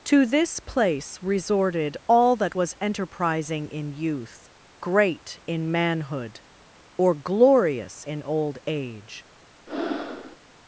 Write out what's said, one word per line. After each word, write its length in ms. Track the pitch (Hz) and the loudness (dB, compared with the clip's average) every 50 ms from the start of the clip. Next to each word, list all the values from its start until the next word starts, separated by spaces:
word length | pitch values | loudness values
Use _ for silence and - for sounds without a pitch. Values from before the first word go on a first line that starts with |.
| _ | _
To 200 | - 285 277 269 | 4 4 4 6
this 340 | 220 247 302 339 - - - | 4 4 2 2 0 -4 -12
place 600 | - - - 262 220 185 156 135 - - - - | -12 -4 0 0 2 2 0 -2 -6 -12 -16 -8
resorted 760 | 180 190 202 190 170 - 208 196 190 190 170 170 156 147 143 - - | -4 -2 -2 -2 0 0 0 2 2 0 0 -2 -4 -4 -6 -6 0
all 280 | - 233 233 240 247 247 | 4 4 6 6 4 4
that 200 | 214 208 170 - | 2 0 -2 0
was 200 | 185 180 165 - - | -2 -2 -2 -4 -4
enterprising 880 | 202 208 208 - 190 - - - 180 165 160 160 156 151 160 151 151 - | -4 -4 -2 -4 -6 -8 -4 -2 0 0 0 -2 -2 -4 -6 -6 -6 -8
in 240 | - 156 147 147 | -8 -8 -8 -8
youth, 560 | 139 147 160 160 151 135 117 - - - - - _ _ - - - - | -6 -4 -4 -4 -2 -4 -8 -12 -16 -20 -20 -20 _ _ -20 -20 -20 -10
great 580 | - 180 180 208 208 190 147 - - - - - - | -6 2 4 4 4 4 0 -4 -10 -18 -18 -12 -6
in 240 | - 165 165 160 160 | -4 -4 -2 -2 -2
manhood, 720 | 165 170 170 170 165 165 151 135 151 135 120 110 107 - - - _ - - - - - - - - | 0 0 0 0 0 -2 -4 -6 -6 -8 -8 -8 -12 -18 -20 -20 _ -20 -20 -20 -20 -20 -20 -12 -2
or 180 | - 185 185 165 | 2 4 4 2
glorious 880 | 147 139 175 185 214 240 269 277 247 202 160 139 117 98 95 - - | 2 -2 -4 4 6 8 8 8 6 4 2 0 -2 -6 -10 -14 -14
in 200 | - 143 151 151 | -10 -8 -8 -8
old 360 | - 139 156 156 151 147 139 127 - | -4 -2 -2 -2 -2 -2 -4 -6 -6
age. 600 | 151 156 147 135 123 113 107 104 110 - - - _ _ - - - - - _ - - - - - - - - - - - - - - - _ _ _ - - | -4 -4 -4 -6 -8 -10 -12 -16 -16 -20 -20 -20 _ _ -20 -20 -20 -20 -20 _ -12 -8 -6 -4 -4 -4 -6 -6 -10 -12 -14 -16 -18 -20 -20 _ _ _ -20 -20